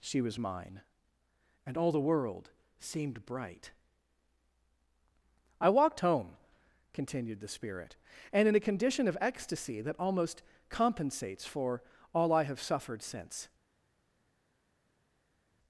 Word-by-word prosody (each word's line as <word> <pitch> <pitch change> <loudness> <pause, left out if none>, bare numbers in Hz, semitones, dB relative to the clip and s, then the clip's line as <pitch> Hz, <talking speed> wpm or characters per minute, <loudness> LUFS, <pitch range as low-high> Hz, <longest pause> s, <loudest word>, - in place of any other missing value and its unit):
She 140 - -1
was 120 -2 -2
mine, 95 -3 -6 0.9
and 130 - -8
all 170 +1 +3
the 155 - +3
world 145 -3 0 0.3
seemed 140 -9 -6
bright. 125 -1 -9 1.9
"I - - +6
walked 300 +9 +7
home," 160 - +2 0.6
continued 120 -7 -5
the 105 - -10
spirit, 95 -6 -9 0.3
"and 205 +1 +7
in 210 - +6
a - - +8
condition 230 +4 +2
of 180 - 0
ecstasy 155 - -3
that 155 - -5
almost 175 -3 0 0.3
compensates 145 - 0
for 125 -4 -3 0.3
all 165 0 +4
I 160 -1 +6
have 140 -4 -4
suffered - - -3
since. - - -9
150 Hz, 115 wpm, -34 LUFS, 120-180 Hz, 1.9 s, a